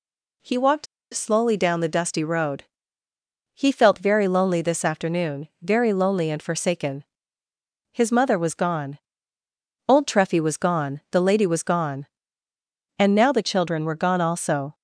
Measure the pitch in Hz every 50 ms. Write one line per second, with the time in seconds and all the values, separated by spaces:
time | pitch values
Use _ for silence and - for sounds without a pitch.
0 | _ _ _ _ _ _ _ _ _ - 247 247 262 269 302 302 - - _ _
1 | _ _ - - - - 214 220 233 240 220 180 180 175 170 170 170 160 160 170
2 | 175 - - 165 156 156 165 165 160 147 139 143 - _ _ _ _ _ _ _
3 | _ _ _ _ _ _ _ _ _ _ _ - - 277 262 - 240 208 190 -
4 | 180 196 208 214 202 185 185 185 190 190 180 170 160 170 165 - - 165 156 _
5 | - 160 170 180 175 156 143 139 135 _ _ _ 170 175 208 233 247 226 202 185
6 | 185 190 196 185 165 156 151 151 - - 165 - - 185 175 _ - 143 135 143
7 | - _ _ _ _ _ _ _ _ _ _ _ _ _ _ _ _ _ _ -
8 | 240 208 233 233 269 269 226 175 170 160 - - 185 175 170 156 143 139 143 -
9 | _ _ _ _ _ _ _ _ _ _ _ _ _ _ _ _ _ - 254 294
10 | 285 - - 208 190 - - 170 156 156 151 - - 180 175 165 147 139 139 143
11 | _ _ - 180 180 190 202 214 214 175 165 160 - - 175 175 165 147 139 135
12 | 143 _ _ _ _ _ _ _ _ _ _ _ _ _ _ _ _ _ _ -
13 | 202 202 202 214 226 277 269 233 - - - 190 175 165 165 156 156 160 160 160
14 | - 180 180 180 170 165 170 - - - 156 143 139 147 - _